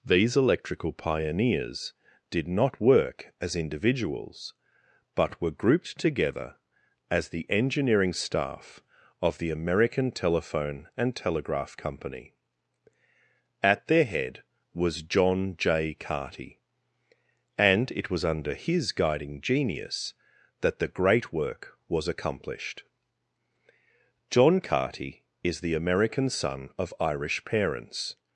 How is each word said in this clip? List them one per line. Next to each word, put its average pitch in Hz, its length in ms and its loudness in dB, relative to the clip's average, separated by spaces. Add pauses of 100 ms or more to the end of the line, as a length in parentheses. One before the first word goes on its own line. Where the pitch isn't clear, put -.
These 104 320 4
electrical 90 580 2
pioneers 78 1000 -2 (380)
did 82 160 -2
not 101 340 0
work 107 580 4
as 90 160 -6
individuals, 78 1000 -2 (600)
but 82 260 0
were 85 120 -2
grouped - 480 0
together 73 560 -2 (560)
as 87 180 -2
the 82 200 -6
engineering 110 640 2
staff - 680 -6 (400)
of 85 160 2
the 82 140 -2
American 98 600 0
Telephone 78 760 -2 (100)
and 120 180 -2
Telegraph 78 600 -4
Company. 69 560 -8 (1300)
At 101 260 2
their 160 180 4
head 71 360 -4 (320)
was 85 300 -2
John 92 520 2
J. 80 440 0
Carty, 69 600 -8 (960)
and 101 360 4
it - 180 -6
was 87 160 -2
under 76 300 -2
his 165 360 -2
guiding 73 480 -2
genius 95 760 -4 (460)
that 85 180 2
the 82 80 0
great 95 440 2
work 71 460 -6 (100)
was 82 200 -2
accomplished. - 760 -6 (1500)
John 160 300 6
Carty 67 640 -4 (200)
is 87 160 0
the 82 160 -2
American 95 560 0
son 67 380 -6 (100)
of 92 200 -4
Irish 76 460 -2
parents. 76 680 -4 (200)